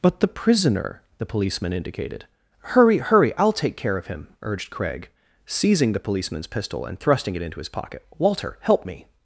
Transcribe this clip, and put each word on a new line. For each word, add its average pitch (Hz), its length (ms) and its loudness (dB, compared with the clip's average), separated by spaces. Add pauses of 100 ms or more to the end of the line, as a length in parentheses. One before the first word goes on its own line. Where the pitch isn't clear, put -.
"But 180 180 2
the - 80 4
prisoner," 147 760 0 (160)
the - 60 -4
policeman 98 480 -2
indicated. - 520 -8 (340)
"Hurry 226 380 6
hurry 208 400 4
I'll 208 160 2
take - 240 -4
care 98 200 -2
of 87 100 -8
him," 82 220 -10 (120)
urged 104 300 -6
Craig, - 380 -6 (360)
seizing 165 460 2
the 98 80 -2
policeman's 87 480 -4
pistol - 380 -6
and 73 140 -10
thrusting 120 360 2
it 85 60 -4
into 80 180 -8
his - 100 -12
pocket. - 360 -10 (120)
"Walter - 440 -2
help - 240 2
me." - 220 -12 (180)